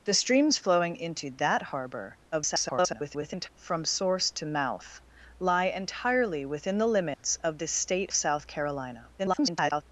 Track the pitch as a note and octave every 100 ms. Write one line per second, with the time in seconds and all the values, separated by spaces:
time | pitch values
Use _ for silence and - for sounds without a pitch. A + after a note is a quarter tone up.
0 | - F#3+ - C4 D4+ C4+ G3 F3 E3+ E3+
1 | E3 D#3+ C#3+ B2+ D3+ A3 - C#3+ B2+ B2
2 | G2 - _ D#3+ D3+ E3 - C3+ F3+ A2+
3 | D3 D3 D3+ F#3 - - - E3+ D#3 -
4 | F#3+ F#3 - - D3+ D3+ C3 G2 - -
5 | - - - - F#3 F3+ F#3 F#3 F#3+ -
6 | A#3+ B3+ A#3 D#3 C#3 D3 G3 G3+ A3+ G#3+
7 | E3 C3+ - - E3 D#3 E3 - - F#3
8 | G3+ - D#3+ D3 - D#3+ D3 C#3+ B2+ A#2
9 | A#2+ - F#3+ F#3 C#4 E3+ D3+ - -